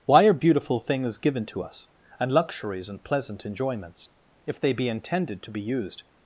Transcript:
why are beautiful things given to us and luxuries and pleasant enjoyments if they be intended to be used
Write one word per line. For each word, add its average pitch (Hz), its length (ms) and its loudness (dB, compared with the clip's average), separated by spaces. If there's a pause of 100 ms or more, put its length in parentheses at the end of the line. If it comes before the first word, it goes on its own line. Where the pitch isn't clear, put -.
why 151 180 8
are 208 100 8
beautiful 143 460 2
things 131 380 -2
given 131 300 0
to - 140 -8
us - 280 -10 (300)
and 127 120 0
luxuries 104 580 -2
and 98 140 -12
pleasant 131 420 -4
enjoyments 107 640 -6 (360)
if - 140 -6
they 139 140 0
be 123 160 -2
intended 113 540 -4
to - 80 -14
be 107 100 -6
used 107 420 -6 (220)